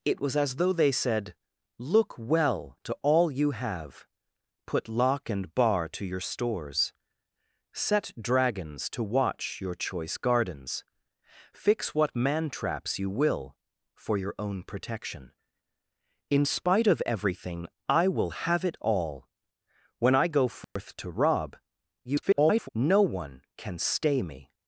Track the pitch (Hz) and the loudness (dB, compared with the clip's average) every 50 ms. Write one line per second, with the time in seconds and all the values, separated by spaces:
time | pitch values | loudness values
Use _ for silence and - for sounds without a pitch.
0 | _ 151 185 - - 139 123 147 147 135 127 135 175 185 185 165 156 143 131 - | _ 0 0 0 -2 0 0 0 0 0 0 0 0 0 4 4 4 4 4 2
1 | - 131 113 107 101 98 - _ _ _ _ _ _ _ _ - 123 139 185 226 | 0 2 2 0 0 -4 -14 _ _ _ _ _ _ _ _ -10 -4 2 2 2
2 | 214 _ - - 113 117 156 165 156 135 107 82 76 71 - _ _ - - _ | 2 _ -6 -12 -2 0 2 2 4 2 0 0 -4 -10 -16 _ _ -6 -6 _
3 | - 147 151 165 175 160 131 131 147 147 127 104 127 113 95 85 78 71 - - | 2 4 4 4 4 2 2 0 0 0 0 -2 -4 -4 -4 -4 -6 -10 -14 -18
4 | - _ _ _ _ _ _ _ _ _ _ _ _ - - 131 - - 113 113 | -20 _ _ _ _ _ _ _ _ _ _ _ _ -2 -2 -2 -2 -2 0 2
5 | 123 127 139 139 _ - 104 98 92 82 _ 127 123 113 101 90 82 78 - - | 2 2 2 -2 _ -4 -2 -2 -2 -2 _ 2 4 4 4 2 0 -2 -6 -6
6 | 101 90 92 92 - - - - 123 120 110 87 76 71 69 - - - _ _ | -6 -4 -4 -6 -6 -8 -6 -4 -2 -2 -2 -4 -6 -4 -2 -2 -2 -2 _ _
7 | _ _ _ _ _ _ _ _ _ _ _ _ _ _ _ - - - 208 208 | _ _ _ _ _ _ _ _ _ _ _ _ _ _ _ -6 -2 0 0 0
8 | - - - 120 101 - 123 131 131 127 104 92 82 76 73 69 - - - - | -2 -4 -12 -8 -2 0 2 2 2 2 0 -4 -6 -8 -8 -10 -10 -8 -4 -4
9 | 113 101 110 135 131 107 - - - - - - 95 92 87 _ - - - 87 | -4 0 0 0 0 0 -2 -4 -8 -10 -8 -6 -6 -6 -4 _ -6 -6 -4 -6
10 | 80 85 - - - 123 123 120 113 92 78 69 67 65 - - _ _ _ _ | -4 -6 -8 -4 0 2 2 2 0 -2 -4 -10 -10 -10 -10 -10 _ _ _ _
11 | _ _ _ _ _ _ - - - _ _ - - 202 220 - - - - 151 | _ _ _ _ _ _ -20 -20 -20 _ _ 0 2 2 2 2 -2 -4 0 0
12 | 151 147 _ 120 123 139 147 160 165 147 - - - 92 78 71 _ - - - | 0 2 _ 0 0 0 0 0 -2 -4 -4 -4 -2 -2 -2 -2 _ -8 -4 -2
13 | 98 95 98 117 147 151 110 76 67 67 - _ _ _ _ _ _ _ _ _ | -2 -2 0 2 2 2 2 -2 -4 -10 -14 _ _ _ _ _ _ _ _ _
14 | - - 107 101 92 98 - - 107 101 98 92 90 - - 95 - - 117 107 | -2 -2 0 0 0 -4 -6 -4 -4 -4 -4 -6 -6 -8 -10 -10 -6 -6 -8 -6
15 | - - - 73 65 62 _ _ _ _ _ _ _ _ _ _ _ _ _ _ | -8 -10 -12 -12 -14 -16 _ _ _ _ _ _ _ _ _ _ _ _ _ _
16 | _ _ _ _ _ _ 143 143 143 - - - _ 180 185 214 226 214 160 120 | _ _ _ _ _ _ 2 2 2 2 -2 -2 _ 2 2 4 4 4 2 2
17 | - - 120 95 101 101 90 - - 92 87 85 85 - _ _ _ - 139 160 | 2 -2 -2 0 0 0 0 0 -6 -6 -6 -6 -8 -10 _ _ _ 0 2 2
18 | 180 196 165 117 98 85 - - - 170 170 175 170 180 - _ - 113 107 95 | 2 2 2 0 0 0 -2 -4 -2 -2 0 0 0 -4 -4 _ -2 0 0 0
19 | 85 78 71 65 - _ _ _ _ _ _ _ _ _ _ _ _ _ _ _ | 0 -2 -6 -10 -14 _ _ _ _ _ _ _ _ _ _ _ _ _ _ _
20 | 117 127 131 131 156 175 147 143 131 123 - - - _ _ - - - - - | 2 4 4 4 2 4 4 4 2 2 0 -8 -18 _ _ -8 -8 -8 -14 -10
21 | - 90 80 95 139 160 156 98 78 73 - - _ _ _ _ _ _ _ _ | -10 -8 -2 0 2 2 2 0 -2 -6 -10 -18 _ _ _ _ _ _ _ _
22 | _ 123 135 147 _ - 175 - 147 160 208 226 - - _ 113 123 160 190 208 | _ -4 -4 0 _ 4 4 6 6 4 4 2 0 -2 _ 0 2 4 4 4
23 | 208 151 101 90 78 71 67 67 _ _ _ - - 104 90 85 - - - - | 4 2 0 -4 -6 -8 -10 -16 _ _ _ -10 -8 -8 -6 -4 -4 -4 -4 0
24 | - 151 143 131 98 82 69 65 69 _ _ _ _ | 0 0 2 2 -2 -4 -6 -12 -16 _ _ _ _